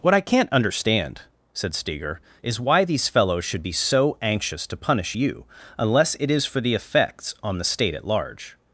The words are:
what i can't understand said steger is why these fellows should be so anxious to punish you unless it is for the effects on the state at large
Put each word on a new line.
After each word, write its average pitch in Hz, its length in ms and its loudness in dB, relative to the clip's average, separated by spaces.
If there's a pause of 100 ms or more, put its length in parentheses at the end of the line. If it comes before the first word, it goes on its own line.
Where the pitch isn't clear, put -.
what 180 140 6
i 196 60 4
can't 247 300 2
understand 110 680 0 (320)
said 87 220 -6
steger 76 460 -8 (200)
is 113 180 -4
why 151 260 4
these 165 240 -2
fellows 90 340 2
should 85 200 -4
be 87 100 -6
so 139 500 2
anxious 107 460 -2
to - 80 -8
punish - 400 -2
you 127 320 -4 (320)
unless 123 420 2
it 139 100 -2
is 147 160 0
for - 140 -4
the 117 160 2
effects - 680 -2
on 98 160 -4
the 87 60 -4
state 92 300 0
at - 120 -8
large 80 520 -4 (160)